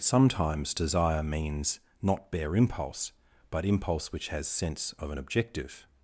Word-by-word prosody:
Sometimes 85 - +5
desire 80 -2 +2
means 75 -1 -1 0.2
not 95 0 0
bare 80 -1 -2
impulse 120 +2 +2 0.4
but 80 +3 -2
impulse 95 -6 +1
which - - -5
has - - -3
sense - - -1
of 75 - -7
an 75 - -5
objective. 115 - -3
80 Hz, 140 wpm, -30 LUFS, 75-100 Hz, 0.4 s, Sometimes